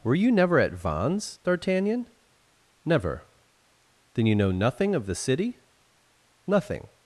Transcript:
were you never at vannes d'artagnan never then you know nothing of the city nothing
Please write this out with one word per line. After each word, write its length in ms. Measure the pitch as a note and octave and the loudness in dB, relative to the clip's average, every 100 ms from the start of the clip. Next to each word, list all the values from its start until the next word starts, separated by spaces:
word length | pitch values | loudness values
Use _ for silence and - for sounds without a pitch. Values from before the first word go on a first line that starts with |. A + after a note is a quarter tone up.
were 120 | G#2+ | 0
you 160 | D3+ A#3 | 2 4
never 260 | G#3+ F3+ D#3+ | 4 4 4
at 160 | F#2+ | 2
vannes 640 | F2+ F2 D#2 A2+ G3+ - - | -2 -4 -2 0 -2 -6 -8
d'artagnan 640 | - F3 - F#3 G3+ A#3+ A#3+ _ _ _ _ _ _ _ | -4 -2 0 0 0 -4 -6 _ _ _ _ _ _ _
never 380 | D3+ D#3+ F2+ B1+ - _ _ _ _ _ _ _ _ | -2 0 0 -8 -14 _ _ _ _ _ _ _ _
then 100 | - | 0
you 80 | A2+ | 2
know 180 | G#2 G2 | 4 2
nothing 440 | F#2 A2+ - G3+ | 2 0 0 -2
of 100 | F3+ | -2
the 80 | G2 | -4
city 460 | F2 - C3 A3+ - _ _ _ _ _ _ _ _ - | -6 -2 -2 -2 -8 _ _ _ _ _ _ _ _ -2
nothing 400 | G3 - E2 - _ | -2 -2 -10 -10 _